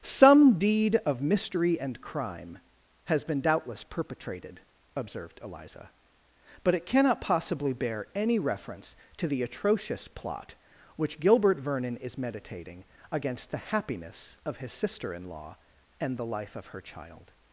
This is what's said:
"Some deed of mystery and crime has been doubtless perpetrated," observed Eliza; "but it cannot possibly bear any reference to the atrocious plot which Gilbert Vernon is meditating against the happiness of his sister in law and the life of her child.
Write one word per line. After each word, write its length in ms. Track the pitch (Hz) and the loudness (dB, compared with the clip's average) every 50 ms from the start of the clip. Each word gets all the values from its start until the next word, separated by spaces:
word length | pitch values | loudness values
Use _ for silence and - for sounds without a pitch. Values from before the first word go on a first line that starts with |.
"Some 560 | - - - - 269 269 285 294 294 269 208 | -6 -6 6 10 10 12 12 12 10 10 8
deed 380 | 160 185 208 214 214 214 220 202 - - | 8 4 2 4 4 4 4 2 2 2
of 160 | 156 135 123 | 2 0 0
mystery 580 | 139 151 196 196 - - - 170 170 175 170 - | 2 2 2 2 0 -2 -2 0 2 2 2 0
and 220 | 135 135 117 - | -2 -6 -8 -8
crime 560 | - - - 151 123 104 90 85 85 87 85 - _ _ _ _ _ _ _ _ _ | -12 -8 -6 -6 -6 -6 -8 -10 -12 -14 -14 -16 _ _ _ _ _ _ _ _ _
has 180 | - 165 143 - | 0 0 0 0
been 160 | - 151 139 | 0 -2 0
doubtless 440 | 127 160 156 160 - 127 110 - - | 2 2 2 2 0 -6 -12 -12 -12
perpetrated," 800 | _ - 170 160 - 123 _ - 123 95 90 - - - - _ _ _ _ _ _ _ | _ -6 -6 -6 -6 -8 _ -8 -8 -8 -8 -10 -14 -16 -18 _ _ _ _ _ _ _
observed 440 | 139 120 104 - 107 85 82 - - - | -8 -8 -6 -8 -10 -10 -12 -14 -14 -12
Eliza; 480 | 104 85 78 80 78 - - - - _ _ _ _ _ _ _ _ _ _ _ - - - - | -12 -12 -12 -14 -16 -16 -16 -18 -20 _ _ _ _ _ _ _ _ _ _ _ -20 -20 -2 0
"but 100 | 185 175 | 0 0
it 140 | 170 - | 0 -2
cannot 340 | - - 269 277 277 226 - | 2 4 4 4 4 2 0
possibly 500 | - - 185 165 - - 175 131 143 139 | 2 0 0 0 2 -2 -4 -2 0 -2
bear 360 | 131 113 135 117 113 107 101 - _ | -2 0 -2 -2 -2 -4 -6 -6 _
any 240 | 196 214 226 240 214 | -2 0 0 0 0
reference 560 | 156 135 101 98 - - 98 98 - - - - - _ - | 0 0 -2 -2 -6 -12 -12 -12 -14 -16 -18 -20 -20 _ -8
to 100 | - - | -4 -2
the 160 | 151 143 127 123 | -2 0 -2 -2
atrocious 640 | 123 - - - 202 214 202 - - 110 - - | -4 -6 -2 2 2 2 2 0 -6 -6 -8 -8
plot 480 | - _ - - 92 73 50 - - - _ _ _ - - - - - | -14 _ -10 -8 -8 -8 -8 -10 -16 -20 _ _ _ -20 -20 -20 -18 -6
which 240 | - 156 147 - - | -4 -4 -4 -4 0
Gilbert 400 | 143 190 226 247 202 196 185 143 | 4 6 6 6 6 4 2 2
Vernon 380 | 127 147 143 131 123 123 120 | -2 -4 -2 -2 -2 -4 -6
is 200 | - 135 123 - | -6 -8 -10 -6
meditating 680 | - 131 120 104 104 - - 110 87 82 87 87 90 - _ - - - - | -6 -6 -6 -6 -8 -12 -12 -12 -12 -12 -14 -16 -18 -20 _ -20 -20 -12 -6
against 400 | 165 151 131 135 123 117 - - | -6 -4 -4 -4 -6 -6 -8 -8
the 180 | - - - - | -8 -8 -6 -4
happiness 720 | - 214 202 - 120 90 82 82 - - - - - - _ | -4 -4 -4 -4 -8 -8 -8 -12 -14 -14 -14 -14 -16 -10 _
of 140 | 156 127 | -10 -10
his 160 | - 131 120 - | -8 -10 -10 -6
sister 400 | - - 202 - - - 104 85 | -4 -4 -4 -4 -6 -8 -8 -8
in 120 | 87 90 | -8 -10
law 320 | 90 82 78 76 78 - _ _ _ _ _ _ _ _ _ | -10 -12 -12 -12 -14 -16 _ _ _ _ _ _ _ _ _
and 180 | 160 131 127 | -4 -4 -4
the 80 | 120 120 | -4 -4
life 300 | 113 113 104 107 - - | -6 -6 -6 -8 -8 -12
of 120 | 107 - | -14 -14
her 140 | - - 98 | -12 -14 -14
child. 520 | - - - 82 76 82 85 80 85 - _ _ _ _ | -14 -14 -16 -16 -16 -16 -18 -20 -20 -20 _ _ _ _